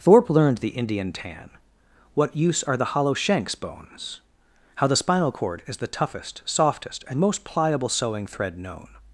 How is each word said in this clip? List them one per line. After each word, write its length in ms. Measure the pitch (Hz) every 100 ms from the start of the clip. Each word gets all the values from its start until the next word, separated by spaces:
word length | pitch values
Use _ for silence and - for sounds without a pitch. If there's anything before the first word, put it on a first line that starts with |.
Thorpe 300 | 170 220 -
learned 260 | 156 151 117
the 120 | 110
Indian 440 | 123 117 104 95
tan; 380 | 82 90 80 - - _ _ _ _ _
what 200 | - 147
use 280 | 151 170 160
are 120 | -
the 100 | 127
hollow 280 | 120 147 143
shanks 400 | 135 - 190 92
bones; 680 | - 87 - - - - - _ _ _ _ _ -
how 100 | 139
the 80 |
spinal 360 | 139 - 185 156
cord 300 | - 101 85 -
is 100 | 120
the 80 |
toughest, 580 | 117 - 156 - - - -
softest, 580 | - 151 - - - -
and 140 | 131
most 240 | 196 196
pliable 460 | - - 160 147 123
sewing 360 | - 120 107 98
thread 320 | - 98 87
known. 300 | 92 80 - - -